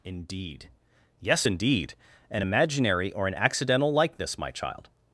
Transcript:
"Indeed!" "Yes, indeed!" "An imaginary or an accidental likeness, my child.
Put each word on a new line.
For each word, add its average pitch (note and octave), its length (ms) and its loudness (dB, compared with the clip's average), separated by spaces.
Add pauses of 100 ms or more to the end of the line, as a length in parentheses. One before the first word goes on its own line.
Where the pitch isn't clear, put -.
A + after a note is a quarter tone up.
"Indeed!" F2+ 640 -10 (500)
"Yes, C3 260 2
indeed!" G#2 520 2 (360)
"An A2 120 0
imaginary G#2+ 760 2
or G2 140 -2
an F#2 80 -2
accidental C3 580 2
likeness, D3 460 0
my C#2 120 -6
child. - 380 -10 (240)